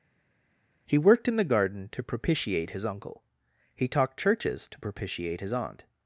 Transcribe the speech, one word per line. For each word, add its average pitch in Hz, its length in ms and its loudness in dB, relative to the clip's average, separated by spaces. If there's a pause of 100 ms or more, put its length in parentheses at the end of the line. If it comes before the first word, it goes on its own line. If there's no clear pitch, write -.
(880)
He 147 100 2
worked 190 300 6
in 226 80 2
the 196 160 0
garden 101 380 2
to - 140 -8
propitiate 98 680 -2
his 101 140 -6
uncle. - 400 -8 (500)
He 127 140 -2
talked 135 300 0
churches - 500 -2
to - 100 -18
propitiate 87 640 -6
his 101 120 -6
aunt. 90 320 -6 (200)